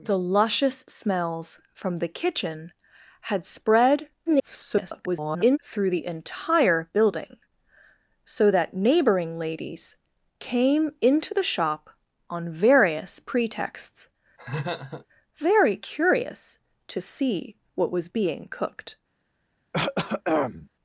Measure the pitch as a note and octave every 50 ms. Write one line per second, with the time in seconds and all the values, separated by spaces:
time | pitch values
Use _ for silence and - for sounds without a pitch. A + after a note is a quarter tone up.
0 | - - G3+ F#3 F3+ F3 F#3+ G3+ G#3+ A3+ - - C#4 C4+ C4 - - - - -
1 | - G#3+ F#3+ F3+ F3 E3 E3 E3 E3 - - - _ _ _ - - F#3+ F3 E3
2 | E3+ E3 _ - - F4+ F4+ - - E3 D#3+ D#3 D#3+ E3+ _ _ _ _ _ _
3 | - - _ _ - - G#3+ F#3 F3 - - - _ A3+ A3 A3+ A#3+ C4 C#4+ C#4+
4 | D4+ _ _ _ _ E4 D#4 C#4 - - - - - - - G3 F3+ - - -
5 | - F3+ F3+ D#3 D3+ D3+ D#3 E3+ F#3+ B3 C4+ D4 - - - G#3 G3 F#3+ F3 E3+
6 | - F3 E3 D#3+ - - - - - - E4 E4+ C4+ G3 E3+ E3 E3 _ - G3+
7 | A3 G#3 - D#3 - _ - _ _ _ _ _ _ _ _ _ _ _ _ _
8 | _ _ _ _ _ - - - A3 G#3 G3 F3+ D#3+ - - F#3 F#3+ A#3 D4+ F4
9 | D4 B3 G3 F#3 E3+ E3 E3 E3 D#3+ D#3+ D#3+ - D3+ D3 D#3 - - - - _
10 | _ _ _ _ _ _ _ _ - - B3 A#3+ B3 C4+ C#4+ D#4 D#4+ D4 - _
11 | - B3+ C#4 D#4 - - - G4 F4+ - - - E3+ D#3 D3+ - _ - _ _
12 | _ _ _ _ _ _ F3 E3+ E3+ E3+ D#3+ D#3+ F#3+ A#3+ C#4 C4+ G#3+ F3 D#3 D3+
13 | F#3 - - - _ - - B3 A#3 A3 - - F3 - - - - - _ -
14 | - _ _ _ _ _ _ _ - - B2+ D#3 C3+ F3 E3 - C#3 - - -
15 | - _ _ _ _ _ _ _ D4 E4+ G#4 A4 F#4 A3+ F#3+ G#3+ - - - -
16 | D#4 F#4 C#4 D#3+ - - - - - - - - _ _ _ _ _ - - F#3
17 | F3 - - - C#4 C4 G#3+ E3+ - - - _ _ _ _ - F3+ - - F3+
18 | E3+ - - A#3 G#3 E3 C#3+ - - - - - - - _ - - - - _
19 | _ _ _ _ _ _ _ _ _ _ _ _ _ _ - D#3+ D#3+ - - -
20 | - - A3+ - _ F3 - - - A#2+ - D#2+ D2+ - _ _